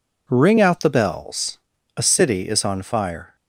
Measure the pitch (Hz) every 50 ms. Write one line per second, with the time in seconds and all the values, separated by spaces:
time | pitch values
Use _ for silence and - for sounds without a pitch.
0 | _ _ _ _ _ _ 131 123 143 190 220 220 202 180 170 - - 156 131 127
1 | 107 90 78 73 - - - - - - - _ _ _ _ _ _ _ _ -
2 | - - - - 185 135 104 92 95 - 107 - - 104 98 95 92 - - 110
3 | 101 90 85 82 82 _ _ _ _